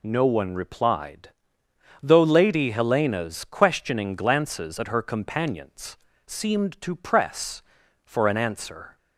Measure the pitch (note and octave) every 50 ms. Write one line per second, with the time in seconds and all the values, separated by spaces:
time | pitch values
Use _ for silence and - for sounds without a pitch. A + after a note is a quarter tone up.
0 | - G#2+ A2 B2 C3 C3 A#2 A2 G2 F#2 F2+ F2+ F2+ _ - - B2 A#2 G#2+ D#2
1 | D2 D2 D2 E2 - - _ _ _ _ _ _ _ _ _ _ _ - - -
2 | - C#3 D#3+ E3+ E3 D#3+ D3+ E3 F#3+ G#3+ F3+ D#3 C#3 B2 G#2 A2+ A#2 A#2 B2 C#3+
3 | D#3 C3+ G#2 F2+ E2+ E2 E2 - - - - - G3+ F3+ D#3 - - - C3 A2
4 | G2+ G2 F#2+ F2+ F#2 A#2+ C3+ D3 D3+ - - - E2+ D#2+ E2 - A#2 - A#2 A#2
5 | - - A#2 G#2+ G2+ - - D#3 E3 D3+ G2+ D#2 C2+ - _ - - - - _
6 | _ _ _ _ _ - - - - G#3+ G#3+ G#3 G3+ F#3+ - _ - F3 F3 -
7 | - - - G#3+ F#2 D#2 - - - - - - _ _ _ _ _ _ _ _
8 | _ _ - A#2+ G#2+ G#2 G2+ A2 A#2 A2+ G2+ - - - E2 E2 F2 - _ _
9 | _ _ _